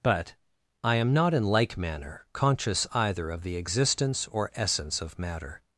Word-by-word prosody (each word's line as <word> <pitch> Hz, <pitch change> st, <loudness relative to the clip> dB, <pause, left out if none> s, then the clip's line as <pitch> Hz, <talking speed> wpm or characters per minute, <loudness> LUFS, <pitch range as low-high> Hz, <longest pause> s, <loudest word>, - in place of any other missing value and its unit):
But, -, -, +1 dB, 0.5 s
I 115 Hz, 0 st, +3 dB
am 115 Hz, +3 st, +2 dB
not 165 Hz, +2 st, +4 dB
in 115 Hz, -, +3 dB
like 110 Hz, +2 st, +2 dB
manner 80 Hz, -4 st, -8 dB
conscious 130 Hz, -8 st, +2 dB
either 100 Hz, -9 st, -1 dB
of 85 Hz, 0 st, -7 dB
the 90 Hz, -1 st, -6 dB
existence 130 Hz, +9 st, +1 dB
or 105 Hz, -1 st, -3 dB
essence 85 Hz, -7 st, 0 dB
of 80 Hz, +1 st, -11 dB
Matter. 85 Hz, -5 st, -8 dB
100 Hz, 165 wpm, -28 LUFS, 85-120 Hz, 0.5 s, not